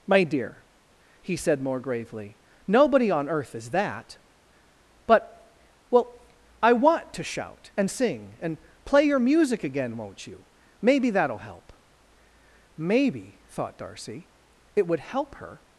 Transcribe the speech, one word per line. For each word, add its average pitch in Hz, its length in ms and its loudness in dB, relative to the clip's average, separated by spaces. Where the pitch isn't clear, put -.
"My 196 160 6
dear," 135 400 -4
he 180 140 -4
said 151 260 0
more 131 180 -2
gravely. 117 580 -8
"Nobody 247 460 4
on 143 180 0
earth 151 240 -4
is 117 180 -10
that. 139 480 -4
But, - 520 0
well, - 380 0
I 233 120 6
want 294 400 2
to 147 100 -10
shout - 520 -12
and 196 140 0
sing 185 540 -4
and, 165 160 -6
Play 285 220 4
your 285 140 2
music 262 440 2
again, 131 340 -6
won't 101 300 -14
you? 92 180 -20
Maybe 254 300 2
that'll 151 300 -2
help." 98 340 -18
Maybe, 160 680 -2
thought - 320 -8
Darcy, 107 500 -14
it 196 120 2
would 170 120 0
help - 380 -6
her 90 260 -18